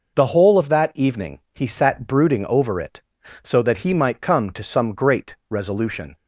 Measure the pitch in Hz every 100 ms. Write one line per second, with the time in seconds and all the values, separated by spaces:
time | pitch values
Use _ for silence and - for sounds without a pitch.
0 | _ - 131 170 196 196 143 151 156 -
1 | 135 117 80 69 _ - 127 - 139 -
2 | 113 135 160 117 98 131 120 90 73 -
3 | _ _ - - - 123 120 110 180 180
4 | 131 117 - 160 101 - - 135 117 101
5 | 135 127 - - _ 104 98 101 113 -
6 | 76 73